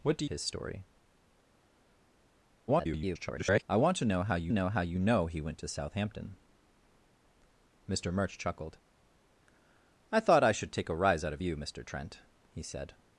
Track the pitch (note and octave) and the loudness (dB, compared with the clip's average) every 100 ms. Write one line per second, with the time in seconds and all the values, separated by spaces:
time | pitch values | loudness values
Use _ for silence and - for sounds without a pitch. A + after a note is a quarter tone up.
0 | C#3 D#3 D3+ - - - - G2 F#2+ _ | 0 -2 -4 -4 -6 -6 -8 -10 -14 _
1 | _ _ _ _ _ _ _ _ _ _ | _ _ _ _ _ _ _ _ _ _
2 | _ _ _ _ _ _ - D3+ - A2 | _ _ _ _ _ _ 0 2 2 -2
3 | F#2 E2+ - - - - - G2+ D#3 F#3 | -2 -4 -6 -4 2 2 4 2 2 2
4 | A#2+ F#2 F#2+ F2 E2+ G#2 F#2 G#2 F2 F2+ | 2 2 2 0 0 0 2 0 -2 0
5 | F#2+ A2+ E2 E2 D2+ D2+ D2+ - D2 G2 | 2 2 2 -4 -6 -8 -8 -6 -6 -4
6 | G#2 - - G2 _ _ _ _ _ _ | -6 -6 -14 -16 _ _ _ _ _ _
7 | _ _ _ _ _ _ _ _ - F#2+ | _ _ _ _ _ _ _ _ -6 -4
8 | F2 F#2 F#2+ - - - D#2+ - _ _ | -2 -2 -2 -4 -8 -6 -12 -14 _ _
9 | _ _ _ _ _ _ _ _ _ _ | _ _ _ _ _ _ _ _ _ _
10 | _ A3 A3 D#3+ B2 G#2 F#2 - F#2 E2 | _ 2 6 8 8 4 -2 -4 -2 4
11 | F#2+ E2 D#2 D2 F2+ D2+ D2 - B1 C#2 | 4 4 0 -2 -2 -2 -6 -12 -10 -10
12 | D2+ - - _ _ - - C#2+ - - | -10 -14 -20 _ _ -14 -10 -10 -10 -14
13 | _ | _